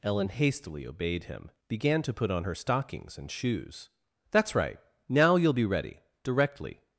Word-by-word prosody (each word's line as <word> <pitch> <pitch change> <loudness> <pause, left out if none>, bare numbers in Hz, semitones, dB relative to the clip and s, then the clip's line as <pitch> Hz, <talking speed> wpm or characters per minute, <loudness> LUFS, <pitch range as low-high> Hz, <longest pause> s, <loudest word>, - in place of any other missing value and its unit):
Ellen 100 -1 0
hastily 95 - -2
obeyed 85 +2 -4
him, - - -13 0.2
began 145 +8 +1
to 140 -4 -4
put 110 -1 -2
on 90 -2 -2
her 85 -2 -4
stockings 130 +8 -4
and 70 - -13
shoes. 120 -4 -5 0.4
"That's 215 +1 +4
right - - 0 0.3
now 155 +7 +7
you'll 165 -4 +5
be 120 -3 +2
ready 95 -6 -3 0.2
directly. 140 +2 -1
125 Hz, 165 wpm, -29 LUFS, 95-145 Hz, 0.4 s, now